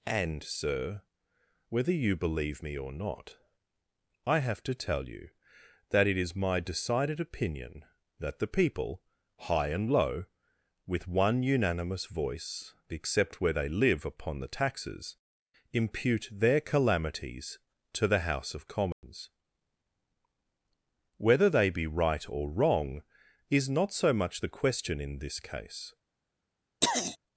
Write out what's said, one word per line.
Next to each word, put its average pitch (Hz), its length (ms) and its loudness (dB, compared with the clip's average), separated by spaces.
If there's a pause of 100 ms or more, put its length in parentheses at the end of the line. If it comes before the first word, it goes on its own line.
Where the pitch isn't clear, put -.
And, 82 380 -2
Sir, 73 600 -4 (640)
whether 127 220 0
you 123 240 2
believe 78 500 -2
me 73 140 -6
or 67 160 -6
not, 85 440 -8 (880)
I 151 140 2
have 127 260 -2
to 131 100 -2
tell 67 340 -2
you 50 220 -14 (580)
that 101 180 6
it 95 100 2
is 87 180 -2
my 95 260 0
decided 139 580 -2
opinion 76 680 -6 (340)
that 73 200 -6
the 107 80 0
people, 101 560 -2 (360)
high 76 300 2
and 101 220 -2
low, 82 340 2 (640)
with 87 200 -2
one 98 360 4
unanimous 92 600 0
voice, - 680 -6 (160)
except - 520 -2
where 85 120 4
they 73 160 -2
live 95 360 2
upon 76 340 -6
the 65 80 -6
taxes, - 680 -6 (560)
impute 113 580 0
their 113 300 4
calamities 80 1000 0 (340)
to - 140 2
the 95 140 4
House 78 340 -4
of 73 120 -12
Commons. - 640 -4 (1900)
Whether 135 320 6
they 113 200 6
be 82 180 0
right 78 420 2
or 73 200 -4
wrong 76 540 0 (460)
is 139 200 0
not 160 240 0
so 160 200 2
much 95 280 0
the 90 80 -2
question 87 520 -2
in 71 180 -6
this 71 200 -8
case. - 540 -12 (1400)